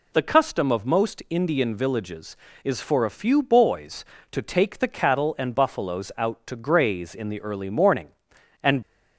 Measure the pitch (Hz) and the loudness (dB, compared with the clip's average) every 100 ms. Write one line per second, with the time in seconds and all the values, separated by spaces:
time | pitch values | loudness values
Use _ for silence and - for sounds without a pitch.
0 | _ - - 311 - - 143 117 110 175 | _ -2 4 4 4 -2 0 0 2 2
1 | 214 - - 170 180 139 120 104 135 123 | 2 -4 -6 -2 0 0 -2 -2 -2 -2
2 | 90 80 80 - - - - 123 - 139 | -4 -12 -14 -20 -20 -10 -6 -6 0 0
3 | 110 - 214 294 277 240 190 85 76 - | 0 -2 0 0 4 4 4 0 -8 -16
4 | - - _ - - 180 208 - 254 - | -18 -20 _ -8 0 0 0 0 -4 0
5 | 151 135 151 - 127 117 131 - 95 90 | 2 2 0 -2 -2 0 0 0 -4 -4
6 | 98 - 113 113 - 120 117 170 120 92 | -6 -4 -4 -4 -12 -10 0 2 2 -2
7 | 85 101 107 104 107 101 98 113 196 127 | -8 -8 -8 -6 -6 -6 -6 2 4 2
8 | - _ _ _ _ _ 143 139 - _ | -4 _ _ _ _ _ 0 0 -4 _
9 | _ | _